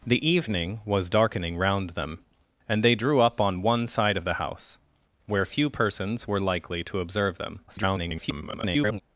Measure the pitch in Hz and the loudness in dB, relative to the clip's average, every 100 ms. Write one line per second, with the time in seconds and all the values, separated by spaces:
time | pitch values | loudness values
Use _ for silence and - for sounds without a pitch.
0 | 117 123 156 175 117 95 85 110 107 101 | 2 2 4 2 2 -2 -2 -6 0 0
1 | 87 107 113 104 85 85 98 98 92 85 | 4 4 4 2 -4 0 2 2 -2 -6
2 | 76 82 _ _ _ _ - 107 117 113 | -6 -8 _ _ _ _ -2 2 4 4
3 | 123 143 120 - 101 90 104 117 117 - | 2 4 4 4 0 2 2 2 0 0
4 | 104 98 90 85 78 - - - _ _ | 2 0 -2 -4 -4 -8 -14 -16 _ _
5 | _ _ - 104 95 - 147 - 110 - | _ _ -2 0 0 0 -2 0 0 0
6 | 98 117 - 101 95 90 - 85 85 98 | -4 -4 -2 -2 0 -2 -4 -8 -4 -6
7 | 87 101 98 87 - 107 - - 95 95 | -4 0 0 -2 -10 -10 -16 -2 0 0
8 | 85 80 - 73 - - 95 113 147 110 | -2 -4 -6 -8 -10 -4 0 2 0 -2
9 | _ | _